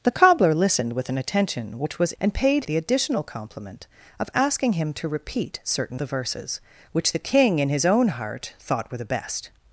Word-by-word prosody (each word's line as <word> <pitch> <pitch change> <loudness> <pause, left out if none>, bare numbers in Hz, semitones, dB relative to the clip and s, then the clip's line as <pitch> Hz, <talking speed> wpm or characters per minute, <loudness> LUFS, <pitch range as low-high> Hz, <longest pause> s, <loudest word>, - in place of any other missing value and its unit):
The 245 - +4
cobbler 335 - +7
listened 155 -10 +2
with 130 +1 -4
an 130 +1 -2
attention 125 - -2
which 150 +5 -5
was 175 -1 +2
and 200 +1 +1
paid 275 +5 +2
the 160 - -3
additional 255 - +1
compliment 110 -6 -13 0.3
of - - -4
asking 265 -2 +2
him 160 -4 -2
to 160 - -6
repeat 150 -1 -5
certain 125 - -2
the 145 - -4
verses, 130 -4 -5 0.3
which 165 0 +2
the 165 - -3
king 245 - +4
in 140 - +2
his 145 +1 +1
own 215 +6 +4
heart 110 - -8
thought - - -4
were 125 - -8
the 120 - -8
best. - - -5
160 Hz, 195 wpm, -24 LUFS, -, 0.3 s, cobbler